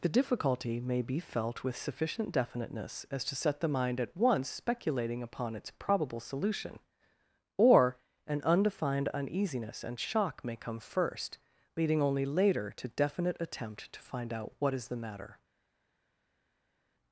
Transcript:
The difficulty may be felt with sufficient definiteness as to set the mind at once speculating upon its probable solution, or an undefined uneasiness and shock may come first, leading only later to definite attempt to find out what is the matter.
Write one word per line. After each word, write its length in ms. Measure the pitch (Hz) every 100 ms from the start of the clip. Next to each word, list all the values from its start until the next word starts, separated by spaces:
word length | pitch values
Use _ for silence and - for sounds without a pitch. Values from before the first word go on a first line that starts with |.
The 80 | 170
difficulty 680 | 190 277 - 139 127 120 117
may 240 | 123 127
be 160 | 117 139
felt 440 | - 117 113 -
with 140 | 131 -
sufficient 540 | - - 160 - 214
definiteness 720 | 156 117 123 117 113 - - -
as 120 | 135
to 100 | -
set 240 | 135 160 143
the 80 | 156
mind 320 | 135 127 123
at 180 | 120 175
once 320 | 247 170 135
speculating 720 | - - 240 - 131 117 120
upon 340 | 120 - 120
its 140 | 110 -
probable 500 | _ - 202 139 117
solution, 600 | - 135 202 202 - - _ _ _ _ _ _ _
or 420 | - 240 190 127 - _ _
an 160 | - 147
undefined 680 | 156 175 208 - 147 139 139
uneasiness 760 | 139 143 180 196 131 110 -
and 160 | - 123
shock 440 | - 220 185 -
may 120 | 120
come 240 | 117 - 113
first, 580 | - - 175 - - - _ _ _ -
leading 240 | 160 156
only 240 | 143 139
later 460 | 139 156 202 139 104 -
to 100 | 123
definite 500 | - 143 - 175 -
attempt 520 | 165 - 110 104 -
to 80 | -
find 340 | - 123 117
out 200 | 113 - -
what 160 | 143
is 140 | 131 -
the 80 |
matter. 420 | 120 113 104 - - _ _ _ _ _ _ _ _ _ _ _ _ _ _ _ _ _